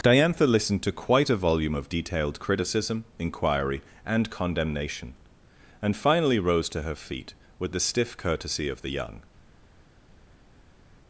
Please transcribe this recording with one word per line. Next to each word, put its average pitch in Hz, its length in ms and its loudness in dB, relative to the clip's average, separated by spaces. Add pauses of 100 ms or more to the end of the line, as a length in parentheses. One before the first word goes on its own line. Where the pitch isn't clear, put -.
Diantha 143 440 6
listened 104 340 4
to 101 100 0
quite 139 380 2
a 127 60 4
volume 82 400 2
of 69 120 -4
detailed 78 520 -2
criticism, 110 640 -2 (140)
inquiry 71 640 -2 (200)
and 110 280 -2
condemnation, 78 840 -4 (680)
and 104 160 0
finally 147 440 2
rose 85 300 2
to - 120 -4
her 78 140 -6
feet - 400 -12 (240)
with 90 120 -4
the 92 80 -2
stiff - 380 -2
courtesy 78 500 -4
of 65 140 -6
the 71 80 -8
young. 60 380 -8 (1800)